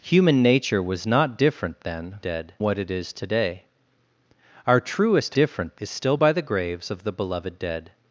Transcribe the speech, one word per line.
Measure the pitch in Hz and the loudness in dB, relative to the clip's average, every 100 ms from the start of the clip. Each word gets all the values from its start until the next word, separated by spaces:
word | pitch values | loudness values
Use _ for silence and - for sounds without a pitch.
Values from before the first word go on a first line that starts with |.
Human | - 175 180 139 | 4 4 6 6
nature | 120 131 - 104 | 6 4 2 -2
was | 90 92 | 0 -4
not | 110 123 151 113 | 0 0 0 2
different | 143 - 87 82 | 0 0 -8 -6
then | - 82 82 101 | -8 -8 -10 -8
dead | 92 82 80 _ | -6 -6 -10 _
what | 104 101 | -2 -2
it | 92 | -4
is | 92 87 | -6 -8
today. | - 95 110 95 90 _ _ _ _ _ _ _ _ _ - | -12 -4 -2 -2 -6 _ _ _ _ _ _ _ _ _ -6
Our | - 123 | 2 2
truest | - - 220 180 - | 2 0 2 2 2
different | 135 147 - 82 _ | 2 2 0 -8 _
is | 104 | -12
still | - 131 | -4 -2
by | 147 156 | 2 2
the | 160 | 2
graves | 143 98 87 87 - | -2 -2 -2 -6 -8
of | 95 | -6
the | 107 | -6
beloved | 95 95 90 90 87 | -4 -4 -4 -6 -8
dead. | 87 82 80 _ _ | -6 -6 -10 _ _